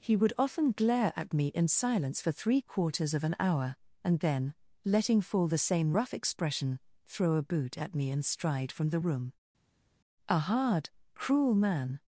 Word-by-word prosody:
He 225 - +3
would 220 +2 +3
often 275 +2 +1
glare 220 -3 +2
at 160 - -6
me 145 -2 +1
in 170 +3 +1
silence 165 - +2
for 165 - 0
three 230 - +1
quarters 160 - -2
of 155 0 -1
an 165 +2 0
hour, 135 -9 0 0.3
and 170 -4 +1
then, 140 -3 -1 0.3
letting 215 +2 +4
fall 195 -2 0
the 165 0 0
same 160 0 +2
rough 220 +9 0
expression, 140 -5 -1 0.3
throw 175 -5 0
a 155 - +1
boot 145 -4 -4
at 155 +3 -7
me 140 -2 -1
and 145 +1 -2
stride 135 -3 -1
from 155 -1 -2
the 170 +1 0
room. 135 -7 -2 0.9
A 170 - +2
hard, 210 - 0 0.2
cruel 270 -4 +2
man 150 -10 0
165 Hz, 180 wpm, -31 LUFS, 145-215 Hz, 0.9 s, letting